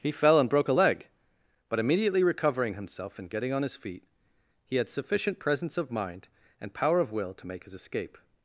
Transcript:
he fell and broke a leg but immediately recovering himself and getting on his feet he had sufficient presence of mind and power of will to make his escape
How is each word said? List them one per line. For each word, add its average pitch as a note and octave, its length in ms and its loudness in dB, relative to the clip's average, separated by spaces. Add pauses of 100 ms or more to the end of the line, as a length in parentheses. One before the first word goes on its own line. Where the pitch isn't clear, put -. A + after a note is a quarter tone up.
he D3+ 100 -2
fell D#3 280 6
and B2 100 4
broke C#3+ 200 4
a C3+ 60 2
leg C#3+ 360 2 (640)
but A2 100 0
immediately F#3 440 2
recovering C3 520 0
himself G2 420 -10
and F#2 120 -12
getting A2 220 -4
on C3+ 120 -2
his C3+ 120 -4
feet F#2 280 -10 (640)
he - 80 -6
had B2 140 0
sufficient G3 500 -2
presence D3 380 -2
of D3 140 -6
mind G2 360 -6 (320)
and G#2+ 140 -10
power E3 260 2
of C3 120 -2
will G2 220 -4
to - 140 -16
make F2+ 180 -10
his F#2 100 -16
escape F#2+ 440 -8 (260)